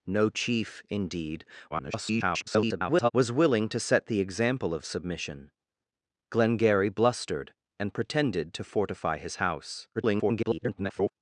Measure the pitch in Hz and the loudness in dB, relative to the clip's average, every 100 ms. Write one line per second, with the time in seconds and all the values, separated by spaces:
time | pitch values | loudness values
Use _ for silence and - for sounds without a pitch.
0 | - 101 107 - - 117 101 - - 104 | -2 2 2 0 -2 -2 -4 -12 -6 -4
1 | 95 87 78 78 - - - 78 71 107 | -2 -4 -6 -8 -12 -20 -8 -8 -6 -6
2 | - 113 98 85 - 110 110 92 90 170 | -2 0 0 -2 0 0 0 -2 0 2
3 | - 120 117 120 165 113 107 120 - 123 | 2 2 2 2 4 4 0 -2 2 0
4 | - 107 95 90 117 131 92 80 - 92 | 2 0 0 0 0 0 -2 -4 -4 -6
5 | 87 82 - 71 71 _ _ _ _ _ | -6 -6 -8 -10 -16 _ _ _ _ _
6 | _ _ _ 113 113 113 110 101 101 101 | _ _ _ 2 4 6 6 6 2 4
7 | 120 120 - 76 65 _ _ _ 101 - | 2 2 -6 -6 -6 _ _ _ -6 -4
8 | 110 151 143 87 80 - 98 107 98 95 | -2 0 0 0 -4 -8 -4 -2 -2 -2
9 | 87 78 82 - 92 76 - - - 117 | -4 -4 -6 -2 -2 -2 -8 -14 -8 -2
10 | 113 104 107 107 110 - 113 - 98 - | 2 2 2 2 0 0 -4 -4 -6 -2
11 | - _ | -2 _